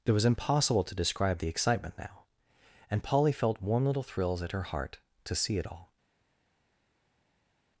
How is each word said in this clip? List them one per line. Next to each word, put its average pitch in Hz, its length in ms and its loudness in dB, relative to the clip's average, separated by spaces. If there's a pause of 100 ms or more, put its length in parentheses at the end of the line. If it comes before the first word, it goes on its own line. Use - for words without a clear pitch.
It 117 80 2
was 107 120 2
impossible 120 600 2
to - 100 -10
describe 90 440 0
the 82 80 -2
excitement 82 480 -2
now, - 280 -14 (680)
and 104 140 -2
Polly 147 280 4
felt 113 300 0
warm 113 240 2
little 139 160 0
thrills 90 400 -2
at - 100 -6
her 95 120 -4
heart - 340 -6 (280)
to - 100 -4
see 104 240 0
it 80 80 -6
all. 85 240 -14 (1900)